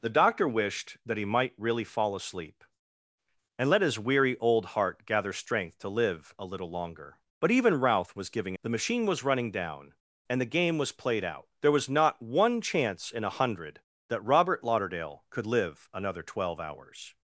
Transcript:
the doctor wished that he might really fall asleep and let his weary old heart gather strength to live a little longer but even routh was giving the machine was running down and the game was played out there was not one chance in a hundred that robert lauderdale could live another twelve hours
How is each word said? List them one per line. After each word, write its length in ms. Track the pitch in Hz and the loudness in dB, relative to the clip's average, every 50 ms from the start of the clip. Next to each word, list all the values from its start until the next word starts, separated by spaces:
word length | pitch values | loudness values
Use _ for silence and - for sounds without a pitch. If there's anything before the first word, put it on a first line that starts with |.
the 80 | - 113 | -4 2
doctor 380 | 110 147 175 220 226 - 196 | 4 4 4 4 4 2 0
wished 500 | 143 113 110 104 101 - - - - - - _ | 2 2 2 0 0 -2 -6 -10 -12 -18 -16 _
that 140 | 113 110 104 | -6 -4 -4
he 80 | 104 | -2
might 260 | 101 110 123 131 127 _ - | 0 2 2 0 0 _ -4
really 260 | 104 117 117 117 107 | -2 0 0 0 -2
fall 320 | - - 117 107 104 98 | -4 -2 -2 0 0 -2
asleep 480 | 92 - - - 92 82 76 _ _ - _ _ _ _ _ _ _ _ _ _ _ _ _ _ _ _ _ _ - | -6 -8 -8 -8 -10 -10 -10 _ _ -20 _ _ _ _ _ _ _ _ _ _ _ _ _ _ _ _ _ _ -2
and 100 | 127 139 | 2 2
let 140 | 180 214 | 4 4
his 160 | 196 151 110 110 | 4 2 0 -2
weary 400 | 104 120 135 139 135 127 123 - | -2 2 2 4 4 2 0 2
old 280 | 113 117 117 113 95 | 2 4 4 4 2
heart 380 | - - 110 101 92 90 _ _ | 0 -2 0 0 0 -2 _ _
gather 300 | - 110 104 98 98 92 | -2 -2 0 0 -2 -8
strength 440 | - - - 120 110 92 80 _ _ | -8 -4 -2 -2 -2 -2 -4 _ _
to 100 | - 101 | -10 -4
live 440 | 98 117 117 104 87 78 76 - - - | 0 0 0 0 0 -4 -10 -20 -14 -12
a 80 | 98 | -10
little 240 | 90 95 90 92 82 | -10 -8 -8 -8 -8
longer 480 | 87 87 87 85 82 78 73 73 - _ _ _ _ _ | -6 -6 -6 -8 -10 -14 -18 -20 -20 _ _ _ _ _
but 120 | 160 170 | 2 2
even 280 | 240 262 247 226 170 135 | 4 4 4 4 4 4
routh 380 | 127 127 110 95 87 - - | 4 4 4 2 0 -2 -8
was 140 | 98 95 - | -10 -10 -6
giving 260 | - 117 92 92 92 - | -6 -4 -4 -4 -8 -6
the 80 | - 113 | -4 -4
machine 340 | 117 113 - - 233 240 226 | -4 -2 -2 -2 -2 0 0
was 180 | 202 175 135 | 0 -2 0
running 280 | 127 139 135 127 120 110 | 0 0 0 0 -2 -4
down 420 | 95 98 87 82 76 69 71 71 _ _ _ _ _ _ _ _ | -4 -4 -4 -4 -8 -12 -14 -20 _ _ _ _ _ _ _ _
and 100 | 123 127 | -2 -2
the 160 | 127 113 143 | -2 0 0
game 220 | 170 175 170 165 151 | 0 2 2 0 0
was 140 | 139 - | -2 -4
played 320 | - - - 127 117 107 90 | -6 -6 -2 -2 0 0 -2
out 220 | 87 76 67 - _ _ _ | -4 -6 -8 -14 _ _ _
there 100 | - 147 | 4 4
was 200 | 147 143 127 131 | 4 4 0 2
not 320 | 135 151 156 147 - _ | 2 4 4 4 2 _
one 400 | 120 113 123 170 208 240 240 233 | -12 -2 2 4 4 4 2 -2
chance 480 | - - - 170 127 107 95 - - - | -4 0 0 0 0 0 -2 -4 -10 -8
in 120 | - 117 | -6 -4
a 140 | 107 98 - | -4 -4 0
hundred 440 | - 135 123 107 85 80 76 - - _ _ _ _ _ _ | 0 0 0 0 -4 -8 -14 -14 -18 _ _ _ _ _ _
that 160 | 117 104 95 | -6 -6 2
robert 380 | 110 139 160 175 180 175 - | 4 6 6 6 4 0 -2
lauderdale 600 | - 117 113 107 98 87 90 85 80 76 71 - _ _ | 0 0 2 2 2 0 -4 -6 -6 -6 -10 -14 _ _
could 160 | - 127 104 | -8 -6 -4
live 460 | 107 120 120 98 82 73 - - _ | 2 2 2 2 0 -4 -12 -20 _
another 300 | - 95 98 98 87 85 | -10 -6 -4 -4 -4 -6
twelve 360 | 80 - - 107 92 87 82 78 | -10 -8 -6 -4 -4 -4 -4 -6
hours 540 | 80 76 73 67 65 - - - - - _ _ _ _ | -8 -8 -10 -12 -18 -20 -18 -18 -18 -18 _ _ _ _